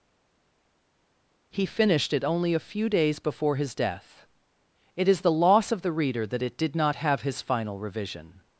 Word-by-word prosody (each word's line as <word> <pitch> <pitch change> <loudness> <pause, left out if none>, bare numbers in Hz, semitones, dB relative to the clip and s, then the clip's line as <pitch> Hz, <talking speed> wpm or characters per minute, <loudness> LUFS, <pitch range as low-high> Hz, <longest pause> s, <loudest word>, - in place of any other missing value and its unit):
He 195 -1 -1
finished 185 - +2
it 140 - 0
only 170 0 +1
a 160 - +1
few 215 +7 -4
days 155 -8 +2
before 150 -1 -1
his 140 -3 -3
death. - - -5 0.7
It 185 +2 0
is 195 -4 +5
the 180 - +3
loss 180 +7 +5
of 225 -6 -2
the 180 - -1
reader 130 -8 -1
that 125 +4 -5
it 125 - -4
did 160 -3 -1
not 150 -3 +1
have 145 -1 0
his 140 -1 -4
final 110 -6 -3
revision. 95 -4 -9
150 Hz, 175 wpm, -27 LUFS, 125-175 Hz, 0.7 s, is